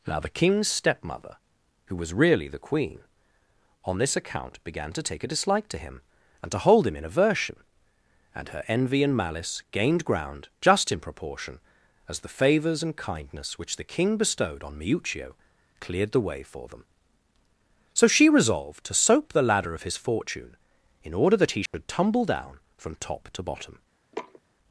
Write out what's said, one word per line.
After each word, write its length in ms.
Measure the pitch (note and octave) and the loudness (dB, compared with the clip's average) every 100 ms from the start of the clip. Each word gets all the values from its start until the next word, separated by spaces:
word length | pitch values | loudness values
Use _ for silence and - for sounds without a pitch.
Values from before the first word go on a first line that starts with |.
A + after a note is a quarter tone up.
| - | -4
Now 120 | D#2 | -4
the 100 | - | -6
King's 380 | - F3 G3+ G#3 | 2 2 4 0
stepmother, 680 | - E3 B2+ E2+ B1 - - _ _ _ _ | 0 0 0 -6 -10 -14 -20 _ _ _ _
who 100 | _ | _
was 180 | F2+ D#2+ | -6 -4
really 340 | F#2 E3+ B2 C#2+ | 2 4 4 0
the 180 | C#2+ | -12
queen, 340 | - D3+ G#2 - _ _ _ _ _ _ _ _ | -4 -2 -2 -8 _ _ _ _ _ _ _ _
on 140 | - F#2 | -6 -2
this 160 | C3+ | 0
account 480 | - - - B1+ - | -2 -4 -8 -8 -14
began 300 | - D#2+ D2+ | -12 -8 -8
to 100 | D#3+ | -6
take 200 | - D#2+ | -6 -6
a 40 | B2+ | -6
dislike 400 | D#3 - G#3 - | -4 0 0 -2
to 80 | - | -12
him, 240 | D#2+ C2 _ _ _ _ | -12 -14 _ _ _ _
and 100 | E2+ | -6
to 60 | G2 | 0
hold 300 | E3+ A3+ A#2+ | 6 8 6
him 80 | |
in 100 | D2 | -2
aversion; 520 | D#2+ A#2+ G#3+ F#3+ - - _ _ _ _ _ _ _ | -4 2 2 2 -4 -10 _ _ _ _ _ _ _
and 160 | - - | -12 -10
her 140 | D2+ - | -10 -2
envy 360 | A2+ B2+ C#3 | 0 2 2
and 120 | C#3+ | 2
malice 460 | B2+ F2 D#2+ - - _ | 2 -2 -4 -8 -10 _
gained 320 | F#2+ A#2+ E3 | 0 2 2
ground 440 | D#3 G2 D2 C#2+ - _ | 0 -2 -2 -12 -18 _
just 320 | F3+ G3 - | 4 4 2
in 80 | E2+ | -4
proportion 600 | - - D2+ C#2 - B1+ _ _ _ _ - | -6 -12 -10 -10 -12 -14 _ _ _ _ -12
as 120 | E2+ | -12
the 140 | - | -12
favours 460 | - C3+ D#3 D#3+ D#3 | 2 4 4 2 -2
and 140 | D#3+ | -4
kindness 640 | D3+ - D#2+ C#2 D2+ C2+ - | -6 -8 -8 -10 -12 -12 -12
which 160 | E2+ | -10
the 80 | - | -10
King 340 | - - F#3+ A3 | -6 0 0 2
bestowed 460 | G#3+ - F#2 C#2+ | -2 0 -4 -4
on 140 | D2 D2 | -12 -6
Miuccio 580 | E2 - - - C2 _ _ _ _ _ | -2 -2 -2 -10 -12 _ _ _ _ _
cleared 340 | - F2+ G#2+ | -8 -4 0
the 80 | C3 | 0
way 200 | F#2+ C#2 | 0 -6
for 260 | C2+ C2+ B1 | -12 -14 -14
them; 180 | A#1 _ _ _ _ _ _ _ _ _ _ _ | -18 _ _ _ _ _ _ _ _ _ _ _
so 140 | - A#3 | 4 4
she 200 | - D#4 | 8 8
resolved 560 | D4 A#2 E2 C#2+ - | 8 4 0 -4 -14
to 100 | - | -4
soap 380 | - - C4+ D4 | 2 6 4 4
the 120 | D#3 | 2
ladder 300 | B2 G2+ F2+ | 4 4 2
of 80 | E2 | -6
his 140 | F2+ - | -6 -6
fortune 600 | - A2+ - - B1 A#1+ _ _ _ _ | -2 -2 -4 -12 -12 _ _ _ _ _
in 100 | D#2 | -8
order 240 | F2 E3 G#3+ | 2 4 4
that 140 | E3 | 2
he 100 | A2 | 0
should 260 | F#2+ - - | -6 -8 -8
tumble 380 | - G3 A#3 | 0 2 2
down 320 | G3+ D#2+ C2+ C2+ _ | 0 -2 -6 -18 _
from 200 | _ - | _ -12
top 340 | D2+ - D2+ - | -10 -10 -10 -10
to 80 | - | -10
bottom. 380 | E2+ C2+ - - _ _ _ - - - _ _ _ | -8 -10 -12 -20 _ _ _ -16 -16 -20 _ _ _